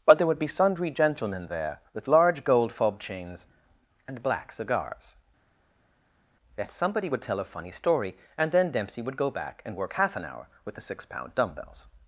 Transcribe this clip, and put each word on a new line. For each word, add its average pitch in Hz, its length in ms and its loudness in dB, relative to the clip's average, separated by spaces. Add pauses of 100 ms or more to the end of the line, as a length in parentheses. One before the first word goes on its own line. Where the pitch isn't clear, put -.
But 156 120 12
there 170 100 2
would 156 120 0
be 156 80 -2
sundry 180 440 2
gentlemen 117 560 0
there 78 320 -4 (140)
with - 140 -8
large 160 360 4
gold 120 300 2
fob 104 260 0
chains 90 460 -12 (640)
and 135 160 -12
black 117 280 -2
cigars; 101 640 -4 (1400)
yet 101 140 -6
somebody 190 380 -2
would 131 140 -2
tell 98 180 -2
a 95 40 -4
funny 82 280 -10
story, 127 440 0 (220)
and 160 140 0
then 180 200 4
Dempsey 117 300 -2
would 131 140 -6
go 139 140 0
back - 360 -8
and 107 100 -6
work 92 180 -4
half 190 220 0
an 90 80 -6
hour 64 240 -12 (160)
with - 120 -10
the - 60 -12
six - 240 -10
pound - 300 -10
dumbbells. - 520 -4 (200)